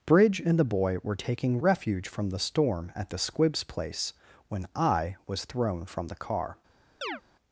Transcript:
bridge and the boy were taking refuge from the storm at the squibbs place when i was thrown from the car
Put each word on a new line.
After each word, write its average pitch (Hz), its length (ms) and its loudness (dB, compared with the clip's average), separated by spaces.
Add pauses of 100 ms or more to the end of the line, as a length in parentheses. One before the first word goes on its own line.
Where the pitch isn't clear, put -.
bridge 196 340 8
and 170 180 4
the 160 80 4
boy 95 380 2
were 104 120 -2
taking 123 480 0
refuge 117 480 0
from 104 220 -4
the 95 100 -4
storm 92 540 -2
at 107 180 -6
the 87 60 -6
squibbs - 460 -2
place - 500 -8 (360)
when 95 260 -6
i 95 400 0 (100)
was 98 200 -6
thrown 104 400 -2
from 90 220 -8
the - 100 -12
car - 400 -6 (960)